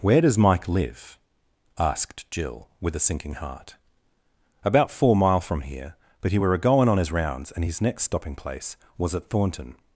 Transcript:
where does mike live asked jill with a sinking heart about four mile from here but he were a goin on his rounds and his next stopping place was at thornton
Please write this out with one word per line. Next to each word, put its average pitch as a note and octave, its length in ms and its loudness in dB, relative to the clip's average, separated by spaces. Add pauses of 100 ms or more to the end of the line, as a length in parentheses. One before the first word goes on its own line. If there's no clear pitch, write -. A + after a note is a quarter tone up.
where A2+ 200 4
does D3+ 140 4
mike G2+ 320 4
live F2 520 -4 (580)
asked - 540 -4
jill C2 380 -8 (120)
with E2 160 -4
a D2+ 40 -6
sinking D2+ 340 -4
heart C2+ 420 -12 (880)
about B2+ 260 2
four B2 240 4
mile F#2+ 280 4
from D#2 180 -4
here C2+ 340 -12 (280)
but F2+ 100 0
he G#2 60 2
were G2 160 2
a F2+ 60 2
goin B2+ 280 4
on G#2 120 4
his E2 120 0
rounds D2 400 -4
and E2+ 140 -4
his E2+ 180 -4
next A2+ 220 -2
stopping D#2 320 -6
place - 420 -12 (220)
was F2 160 -2
at - 160 -6
thornton E2+ 460 -2 (180)